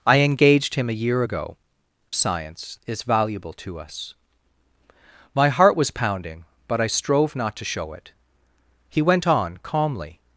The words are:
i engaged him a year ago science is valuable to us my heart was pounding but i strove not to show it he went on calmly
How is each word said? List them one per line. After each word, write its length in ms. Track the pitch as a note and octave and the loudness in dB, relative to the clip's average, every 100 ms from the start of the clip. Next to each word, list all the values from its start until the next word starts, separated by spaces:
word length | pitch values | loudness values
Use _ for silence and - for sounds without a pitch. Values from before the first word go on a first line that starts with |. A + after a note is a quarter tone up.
i 140 | - C#3 | 4 4
engaged 560 | C#3+ C#3 C#3+ C#3+ - | 4 6 6 6 2
him 140 | - B2 | -4 -4
a 40 | |
year 300 | A2 A#2 B2 | -2 -2 0
ago 360 | A#2 F2+ D#2 E2 _ _ _ _ _ | -2 -4 -8 -14 _ _ _ _ _
science 640 | - A2 F2 D#2 E2 - - - | -4 -2 -4 -8 -14 -18 -14 -10
is 160 | A2+ | -8
valuable 500 | - A2 A2 G#2 F2 | 0 0 0 -4 -10
to 260 | - G2 E2 | -12 -12 -10
us 340 | D2+ - - - _ _ _ _ _ _ _ _ _ - _ | -12 -14 -16 -18 _ _ _ _ _ _ _ _ _ -20 _
my 140 | C3+ C#3+ | 0 2
heart 260 | B2+ F#3+ | 6 4
was 160 | E3 C#3+ | 6 -2
pounding 540 | - A2+ F#2+ E2+ D#2+ - _ - | -2 -4 -4 -8 -14 -18 _ -6
but 140 | A#2 | -2
i 60 | A2 | -2
strove 480 | - - C#3+ D3+ | -2 0 2 2
not 200 | C3 A2 - | -2 -6 -6
to 80 | |
show 280 | A2 - D#2 | -8 -8 -8
it 180 | D#2+ - _ _ _ _ _ _ _ _ | -12 -20 _ _ _ _ _ _ _ _
he 120 | D#3 | 0
went 260 | D#3 F3+ F3 | 2 2 2
on 300 | C#3 F2 F2 | 0 0 -10
calmly 600 | - D3+ D3+ A#2+ D2+ E2 _ | -6 -2 -2 -4 -10 -14 _